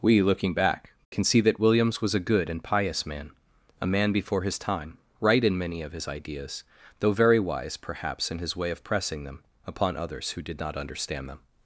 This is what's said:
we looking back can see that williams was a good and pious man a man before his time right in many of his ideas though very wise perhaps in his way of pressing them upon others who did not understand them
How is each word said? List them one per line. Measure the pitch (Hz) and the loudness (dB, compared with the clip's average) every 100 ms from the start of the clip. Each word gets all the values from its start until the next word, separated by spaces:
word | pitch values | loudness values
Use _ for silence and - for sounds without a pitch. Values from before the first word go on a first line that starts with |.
we | 107 110 | 6 6
looking | 95 95 95 | 6 2 0
back | 87 95 - - _ _ | 2 2 0 -10 _ _
can | - | -2
see | 98 120 | 4 4
that | 107 - | 4 4
williams | 110 113 117 - | 4 4 2 0
was | 107 | -2
a | 98 | -2
good | 90 107 82 | 2 0 0
and | 82 | -6
pious | - 104 98 78 | -2 0 0 -4
man | - 73 - - _ _ _ _ | -6 -8 -10 -16 _ _ _ _
a | 92 | -2
man | 98 104 | 2 2
before | 101 - 98 | 0 0 -2
his | 95 - | -2 -4
time | - 92 78 - _ _ | -4 -4 -6 -16 _ _
right | 107 123 | 2 4
in | 113 92 | 4 0
many | 87 85 | -2 -6
of | 76 | -8
his | 80 73 | -8 -8
ideas | 73 76 71 69 - - _ - _ | -8 -8 -10 -10 -12 -16 _ -20 _
though | 107 | 0
very | 104 117 113 | 6 6 6
wise | 92 69 69 - | 4 -4 -6 -10
perhaps | - 80 78 - - | -10 -6 -6 -4 -6
in | 85 | -4
his | 85 | -6
way | 90 87 | -4 -4
of | 82 | -4
pressing | - 104 - 76 | -2 -2 -2 -6
them | 71 71 _ _ - | -10 -14 _ _ -14
upon | - 95 | 0 0
others | 67 85 71 - | 0 -6 -6 -8
who | - | -8
did | 78 76 | -8 -6
not | 78 | -6
understand | 73 69 - - 69 65 | -6 -8 -8 -6 -6 -8
them | 67 _ _ | -12 _ _